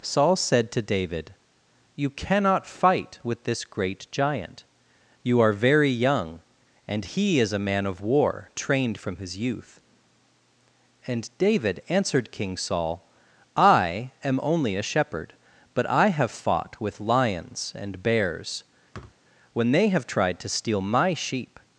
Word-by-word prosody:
Saul 145 Hz, +6 st, +4 dB
said 125 Hz, -11 st, +2 dB
to 125 Hz, -, -1 dB
David: 95 Hz, -6 st, -4 dB, 0.6 s
"You 145 Hz, -1 st, -2 dB
cannot 190 Hz, +7 st, +1 dB
fight 185 Hz, -1 st, +1 dB
with 120 Hz, -1 st, -5 dB
this 120 Hz, -1 st, -3 dB
great 95 Hz, +1 st, -5 dB
giant. 140 Hz, 0 st, -3 dB, 0.6 s
You 120 Hz, -1 st, +2 dB
are 110 Hz, -2 st, +6 dB
very 135 Hz, +7 st, +5 dB
young; 115 Hz, -, 0 dB, 0.5 s
and 105 Hz, +1 st, -4 dB
he 190 Hz, -8 st, +1 dB
is 110 Hz, -, +2 dB
a 100 Hz, -1 st, -2 dB
man 100 Hz, 0 st, 0 dB
of 95 Hz, -1 st, -5 dB
war, 125 Hz, +8 st, +1 dB
trained 130 Hz, -8 st, -1 dB
from 100 Hz, -4 st, -7 dB
his 95 Hz, -2 st, -9 dB
youth." 120 Hz, +1 st, -6 dB, 1.2 s
And 120 Hz, -2 st, -5 dB
David 205 Hz, +3 st, +1 dB
answered 170 Hz, -, +1 dB
King 95 Hz, -4 st, -6 dB
Saul: 85 Hz, -2 st, -3 dB, 0.5 s
"I 105 Hz, +9 st, +5 dB
am 135 Hz, -2 st, 0 dB
only 145 Hz, -, 0 dB
a 100 Hz, -, -2 dB
shepherd, 115 Hz, -, -2 dB, 0.4 s
but -, -, 0 dB
I -, -, +6 dB
have -, -, 0 dB
fought -, -, -3 dB
with 105 Hz, 0 st, -6 dB
lions 115 Hz, -6 st, 0 dB
and 95 Hz, -2 st, -10 dB
bears, 115 Hz, -3 st, -1 dB, 0.9 s
when 115 Hz, +1 st, +1 dB
they 185 Hz, +10 st, +5 dB
have 175 Hz, -, +1 dB
tried 90 Hz, -6 st, 0 dB
to -, -, -8 dB
steal 105 Hz, -4 st, -1 dB
my 125 Hz, -, +2 dB
sheep. 130 Hz, -5 st, -6 dB
120 Hz, 145 wpm, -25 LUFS, 100-145 Hz, 1.2 s, are